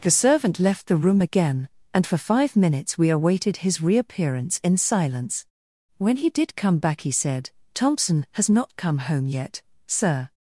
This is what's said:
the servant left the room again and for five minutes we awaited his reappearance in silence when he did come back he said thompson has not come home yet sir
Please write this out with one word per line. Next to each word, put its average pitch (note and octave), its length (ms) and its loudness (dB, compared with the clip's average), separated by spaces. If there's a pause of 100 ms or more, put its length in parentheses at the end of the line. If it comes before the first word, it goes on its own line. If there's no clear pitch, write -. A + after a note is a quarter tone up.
the F#3 80 0
servant B3 500 2
left F#3+ 280 0
the F#3+ 80 2
room F#3 260 4
again D3 480 0 (260)
and F#3 140 0
for E3+ 100 -2
five B3+ 380 0
minutes E3 420 2
we E3 120 2
awaited F3 480 0
his F3 240 -4
reappearance D#3+ 840 -2
in F3+ 140 2
silence C3+ 680 -2 (520)
when G#3+ 180 0
he D4 140 -2
did - 260 -2
come F3+ 240 0
back D#3 220 -2
he C#3+ 100 -4
said C3 400 -4 (220)
thompson A#3+ 580 0
has - 180 -2
not A3 280 0
come D#3 220 -2
home C3+ 280 -2
yet C3 340 -8 (260)
sir C#3 420 -2 (180)